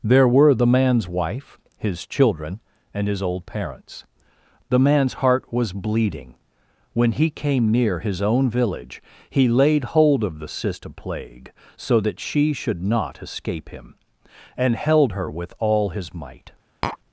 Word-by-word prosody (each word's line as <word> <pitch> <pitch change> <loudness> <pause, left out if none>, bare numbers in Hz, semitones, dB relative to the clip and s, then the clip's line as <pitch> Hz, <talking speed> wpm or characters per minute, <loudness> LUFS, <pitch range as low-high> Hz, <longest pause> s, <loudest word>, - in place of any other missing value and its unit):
There 130 +4 +6
were 140 +4 +7
the 120 - +2
man's 125 -4 +3
wife, 90 +9 -5 0.2
his 95 -5 -4
children, 95 - 0 0.3
and 100 0 -2
his 100 -1 -2
old 90 -1 -3
parents. - - -9 0.6
The 125 - +4
man's 140 -1 +4
heart 130 -1 +1
was 120 -6 -1
bleeding! 100 - -3 0.6
When 120 0 +2
he 160 +6 +2
came 135 -7 0
near 110 -7 +1
his 100 0 -4
own 120 +5 +2
village, 110 - -3 0.3
he 130 -2 +3
laid 135 +4 +4
hold 145 -3 +3
of 85 -7 -4
the 75 0 -10
sister - - -6
Plague - - -10 0.2
so 115 -2 +1
that 105 0 -3
she 150 +1 0
should 115 - -4
not 110 +4 -2
escape - - -7
him, - - -16 0.6
and 125 -2 +2
held 150 -1 +3
her 95 -1 -5
with 85 +3 -8
all 110 -3 +1
his 90 -3 -8
might. 70 -6 -14
115 Hz, 155 wpm, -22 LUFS, 95-130 Hz, 0.6 s, were